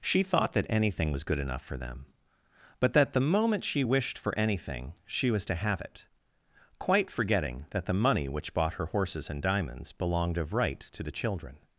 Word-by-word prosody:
She 190 - +4
thought 185 -3 +2
that - - +2
anything 105 -9 +1
was 70 +2 -2
good 75 -2 0
enough 65 -2 -4
for - - -8
them, 65 +2 -10 0.7
but 125 - +3
that 145 -2 +6
the 130 - +3
moment 205 - +3
she 140 - +2
wished 130 0 +2
for - - -3
anything 90 - -2
she 125 +2 +1
was 105 -4 +1
to 95 - 0
have 100 +1 -1
it - - -13 0.7
quite - - +3
forgetting 65 +4 0
that 100 -4 -3
the - - 0
money 100 - +3
which 75 +2 -5
bought 80 +1 +1
her 80 - -3
horses 95 -3 -1
and 70 -1 -5
diamonds 95 0 -1
belonged 85 -1 -1
of 80 -3 -3
right - - 0
to - - -10
the - - -6
children. 70 - -4
90 Hz, 200 wpm, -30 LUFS, 75-125 Hz, 0.7 s, that